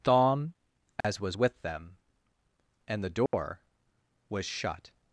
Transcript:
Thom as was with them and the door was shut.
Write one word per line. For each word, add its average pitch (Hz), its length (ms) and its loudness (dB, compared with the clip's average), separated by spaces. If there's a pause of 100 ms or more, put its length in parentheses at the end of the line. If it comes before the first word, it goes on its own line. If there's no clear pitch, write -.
Thom 135 520 4 (420)
as 101 220 -2
was 95 180 -4
with 120 260 0
them 82 360 -8 (880)
and 107 160 -4
the 92 60 -2
door 87 500 0 (680)
was 98 160 -4
shut. - 460 -8 (220)